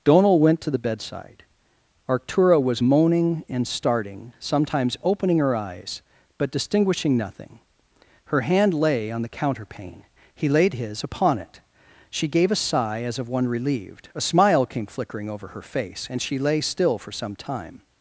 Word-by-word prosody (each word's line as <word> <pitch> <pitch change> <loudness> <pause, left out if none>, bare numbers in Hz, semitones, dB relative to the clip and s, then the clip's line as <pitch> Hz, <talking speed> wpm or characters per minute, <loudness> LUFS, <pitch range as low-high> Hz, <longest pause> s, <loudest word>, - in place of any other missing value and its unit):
Donal 180 +4 +7
went 160 +1 +5
to 155 - -4
the 130 - 0
bedside. 110 -3 -7 0.6
Arctura 155 +7 +4
was 125 -2 -1
moaning 165 +5 +3
and 125 -2 -2
starting, 115 -1 -3
sometimes 145 -4 -1
opening 185 -2 +2
her 135 -5 +2
eyes, 95 -4 -8 0.3
but 140 -2 -2
distinguishing 165 -2 +1
nothing. 110 -5 -8 0.6
Her - - 0
hand 190 0 +3
lay 145 -8 0
on 115 0 -4
the 115 - -7
counterpane: 105 - -6 0.3
he 150 - -1
laid 165 +7 +4
his 110 -3 -7
upon - - +1
it. - - -16 0.5
She 160 - -2
gave 170 +5 +2
a 215 - +2
sigh 110 -1 -1
as 120 -1 -4
of 130 -3 -6
one 125 0 -1
relieved; 120 -3 -4
a - - -8
smile 180 -7 +5
came 115 -2 -6
flickering 105 -1 -8
over 105 -2 -10
her 90 - -13
face, - - -6
and 125 -1 -5
she 140 - -2
lay 150 +3 0
still 180 +3 +1
for 105 - -15
some 100 0 -7
time. - - -9
130 Hz, 165 wpm, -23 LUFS, 115-160 Hz, 0.6 s, Donal